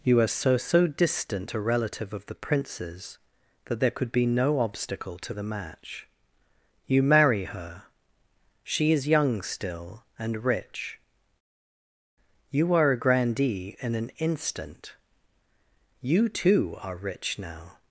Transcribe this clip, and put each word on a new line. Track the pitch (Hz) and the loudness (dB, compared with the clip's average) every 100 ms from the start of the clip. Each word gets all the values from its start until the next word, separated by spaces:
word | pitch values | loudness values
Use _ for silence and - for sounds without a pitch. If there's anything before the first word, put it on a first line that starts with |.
You | 127 120 | 4 4
are | 113 | 4
so | - 131 123 | 2 2 2
so | - 175 175 | 4 4 4
distant | 143 170 - - 98 90 | 2 0 0 -6 -6 -4
a | 107 | -4
relative | 104 120 110 - 98 | 0 0 -2 -6 -8
of | 101 | -8
the | - | -10
prince's | - - 147 139 - 85 87 - - _ _ _ _ | -14 -2 0 -2 -8 -10 -10 -14 -20 _ _ _ _
that | - 117 | -6 0
there | 123 | 0
could | - 120 | 0 -2
be | 123 | 2
no | 123 120 131 147 | 2 2 2 2
obstacle | 113 - - 98 92 87 | 0 -2 -8 -6 -8 -10
to | - | -8
the | 101 | -6
match; | 104 107 82 - - - - _ _ _ _ _ _ _ - | -6 -6 -8 -12 -16 -16 -18 _ _ _ _ _ _ _ 0
you | 131 | 2
marry | 135 151 147 107 | 6 6 6 2
her, | 92 98 85 87 - _ _ _ _ _ _ _ | -4 -10 -12 -14 -20 _ _ _ _ _ _ _
she | - - 156 | -8 0 2
is | 156 135 | 2 4
young | 156 147 110 | 4 4 0
still, | - - 92 85 85 101 _ - | -4 -6 -8 -8 -12 -14 _ -8
and | 113 110 | -6 -2
rich. | 123 104 - - - - _ _ _ _ _ _ _ _ _ _ _ _ _ _ _ | 0 0 -2 -12 -12 -16 _ _ _ _ _ _ _ _ _ _ _ _ _ _ _
You | 139 170 | 0 4
are | 170 147 | 4 4
a | 123 | 4
grandee | 131 127 120 117 139 98 92 - | 4 4 2 2 0 -2 -6 -6
in | 123 | -4
an | 113 113 - | -4 -4 -4
instant! | 160 160 - - 76 - - - _ _ _ _ _ _ _ _ _ _ | -2 -2 -6 -8 -12 -14 -20 -20 _ _ _ _ _ _ _ _ _ _
you, | 123 175 226 | 0 2 2
too, | - 175 202 90 - | 2 4 4 2 -4
are | 95 90 | -8 -6
rich | 98 90 - - | -6 -6 -8 -8
now! | 90 82 82 - _ | -10 -12 -16 -20 _